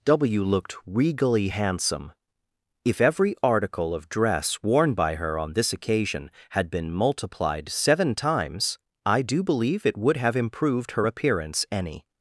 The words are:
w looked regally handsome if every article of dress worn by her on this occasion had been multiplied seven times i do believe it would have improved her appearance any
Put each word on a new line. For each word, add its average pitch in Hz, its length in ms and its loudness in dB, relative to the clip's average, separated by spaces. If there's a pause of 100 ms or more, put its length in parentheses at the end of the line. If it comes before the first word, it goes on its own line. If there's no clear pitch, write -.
w 135 380 4
looked 95 320 0 (100)
regally 120 640 2
handsome 90 640 -2 (760)
if 117 160 2
every 160 420 4
article 101 500 0
of 78 160 -8
dress 107 540 0
worn 139 300 4
by 80 220 0
her 80 220 -4
on 78 160 -4
this 113 200 0
occasion 104 580 -2 (200)
had 92 200 -2
been 82 200 -4
multiplied 85 800 -2
seven 151 460 2
times 104 600 -2 (280)
i 107 160 4
do 139 220 -2
believe 147 420 0
it - 120 2
would 131 200 2
have 120 180 0
improved 123 560 -2
her 110 160 0
appearance 92 680 -2
any 87 340 -6 (160)